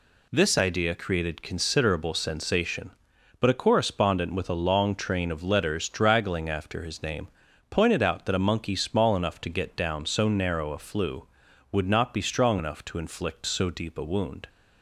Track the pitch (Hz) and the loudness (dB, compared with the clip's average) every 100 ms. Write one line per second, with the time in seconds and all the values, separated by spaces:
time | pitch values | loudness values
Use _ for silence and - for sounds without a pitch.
0 | _ _ _ 127 202 - 95 87 85 85 | _ _ _ 0 2 4 2 2 -2 -2
1 | - 92 85 82 - 90 - 143 120 85 | -2 0 0 -6 -8 -4 0 2 2 2
2 | 80 78 - 80 - 90 82 - - _ | -2 -4 -4 -6 -2 0 0 -6 -10 _
3 | _ _ _ _ 123 - 214 226 - - | _ _ _ _ 2 4 4 4 2 2
4 | 101 92 85 92 90 85 87 98 101 98 | 2 4 0 -4 -4 -2 2 4 2 0
5 | - 90 87 78 90 101 82 78 - - | -2 -2 -2 -4 0 2 2 -4 -6 2
6 | 107 113 101 85 80 78 - 85 82 80 | 4 4 2 -4 -4 -6 -8 -10 -10 -8
7 | 78 78 78 _ _ _ _ - 233 185 | -6 -6 -10 _ _ _ _ 2 4 4
8 | 95 82 - 92 98 113 - 95 - 110 | 2 0 0 2 2 2 -2 -4 0 4
9 | 113 95 85 - 87 85 82 - 85 76 | 4 4 -2 -4 -6 -4 -4 -4 -4 -4
10 | 78 - 107 101 92 82 76 71 - 107 | -4 0 2 2 0 -2 -4 -8 -6 -2
11 | 85 65 - _ _ _ _ 101 92 107 | -2 -4 -14 _ _ _ _ -2 2 2
12 | 123 107 - - 123 98 78 76 - 87 | 2 -2 -2 2 2 2 -2 -8 -8 -8
13 | 78 - 87 - - - 92 85 82 - | -8 -6 -6 -6 -6 -2 -2 -2 -8 -6
14 | 76 98 80 - - _ _ _ | -4 -2 -2 -8 -18 _ _ _